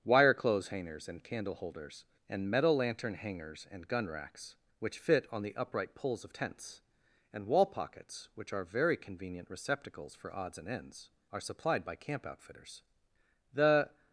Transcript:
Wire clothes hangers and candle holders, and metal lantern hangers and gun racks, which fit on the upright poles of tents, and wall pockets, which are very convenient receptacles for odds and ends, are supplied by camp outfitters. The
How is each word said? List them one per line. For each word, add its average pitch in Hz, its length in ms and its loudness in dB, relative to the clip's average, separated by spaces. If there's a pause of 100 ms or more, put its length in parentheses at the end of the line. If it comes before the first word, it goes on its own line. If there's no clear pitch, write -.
Wire 131 300 10
clothes 104 360 2
hangers 82 380 -8
and 85 160 -10
candle 101 300 -4
holders, 80 520 -10 (220)
and 98 220 -4
metal 143 260 4
lantern 120 380 -2
hangers 85 560 -8
and 87 180 -12
gun 120 200 0
racks, - 480 -10 (240)
which - 180 -4
fit 156 320 4
on 107 140 -4
the 101 120 -6
upright 110 380 -4
poles 123 320 -4
of - 80 -16
tents, - 520 -10 (500)
and 104 160 -8
wall 180 180 6
pockets, - 680 -10
which - 180 -10
are 98 100 -2
very 120 340 0
convenient 90 540 -10
receptacles 92 640 -6
for 87 180 -12
odds 92 240 -6
and 80 120 -10
ends, 87 420 -10 (220)
are 101 80 -6
supplied 117 440 -2
by 85 120 -8
camp - 280 -8
outfitters. - 580 -14 (720)
The 147 380 6 (220)